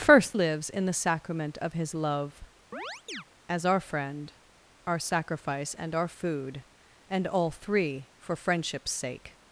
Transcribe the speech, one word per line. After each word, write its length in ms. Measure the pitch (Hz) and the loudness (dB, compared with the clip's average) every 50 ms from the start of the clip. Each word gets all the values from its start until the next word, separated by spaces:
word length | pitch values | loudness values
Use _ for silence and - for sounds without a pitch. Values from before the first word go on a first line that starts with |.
First, 340 | - - 294 262 - - | 12 12 10 10 10 6
lives 380 | - 208 175 160 156 151 156 - | 2 2 2 2 2 0 -4 -4
in 160 | - 196 190 | -2 0 0
the 80 | 185 170 | 0 0
Sacrament 640 | - - 180 165 156 - - 165 160 156 151 151 - - | 0 2 0 0 0 -2 -4 -4 -4 -4 -4 -4 -4 -6
of 100 | 165 160 | -4 -2
His 220 | 165 165 151 - | -2 -4 -2 -2
Love, 480 | 160 156 151 147 143 143 143 - - - - - - - - 480 - 523 - 831 - - - 330 220 156 - - - - - | -2 0 0 0 0 -2 -6 -8 -16 -20 -20 -20 -20 -16 -12 -10 -10 -8 -10 -12 -12 -14 -12 -12 -12 -12 -16 -20 -20 -8 -4
as 160 | 175 175 165 | -4 0 2
our 140 | 180 190 190 | 4 2 2
Friend, 540 | - - - 147 139 139 143 147 147 147 - - - - - - - - - - - | 2 -2 -4 -4 -4 -4 -6 -10 -10 -12 -14 -20 -20 -20 -20 -20 -20 -20 -20 -10 -4
our 140 | 180 170 160 | -4 -2 -2
Sacrifice 760 | - - 180 165 156 - 165 151 - 156 139 139 147 - - | -2 0 0 -2 0 -2 -6 -4 -4 -4 -4 -4 -4 -6 -8
and 200 | - 170 160 160 | -8 -6 -4 -2
our 140 | 165 175 165 | -2 -2 -2
Food, 560 | - - - 175 156 143 135 131 131 135 - - - - - - - - - - | -4 -4 -4 -2 -2 -2 -6 -8 -10 -12 -14 -16 -20 -20 -20 -20 -20 -20 -10 -4
and 160 | 190 190 180 | -2 -2 -2
all 260 | - - 185 170 160 | 0 0 0 0 0
three 580 | - - - - 208 208 175 147 135 135 135 - - - | -2 -6 -4 0 2 2 2 0 -2 -6 -10 -14 -20 -18
for 160 | - - 170 | -6 -6 -6
friendship's 560 | - - - 175 170 160 - - 123 - - | -4 0 0 0 0 0 -4 -6 -6 -6 -6
sake. 460 | - - - 127 127 - - - - - - - | -6 -4 -6 -6 -8 -10 -14 -20 -20 -20 -20 -20